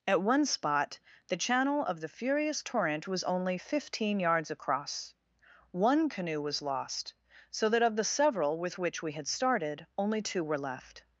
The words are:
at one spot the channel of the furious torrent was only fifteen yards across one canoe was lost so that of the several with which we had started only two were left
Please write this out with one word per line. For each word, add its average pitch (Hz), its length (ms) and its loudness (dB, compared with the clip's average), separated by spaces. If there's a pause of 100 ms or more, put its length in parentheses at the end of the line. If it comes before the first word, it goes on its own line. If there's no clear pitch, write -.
at 196 120 4
one 254 280 4
spot 147 500 0 (300)
the 180 100 -2
channel 269 480 2
of 165 160 -4
the 160 60 -6
furious 285 560 -2
torrent 160 440 0
was 185 160 -2
only 185 360 0
fifteen 214 600 -2
yards 165 300 2
across - 640 -4 (560)
one 277 400 4
canoe 165 320 -4
was 147 220 -4
lost 135 500 -4 (380)
so - 180 2
that 226 140 4
of 226 120 4
the 208 140 0
several 185 480 2
with 175 220 -4
which 175 240 -2
we 160 80 -2
had 147 160 -8
started 170 580 0 (140)
only 214 240 0
two 185 200 -2
were 151 140 0
left 135 460 -8 (160)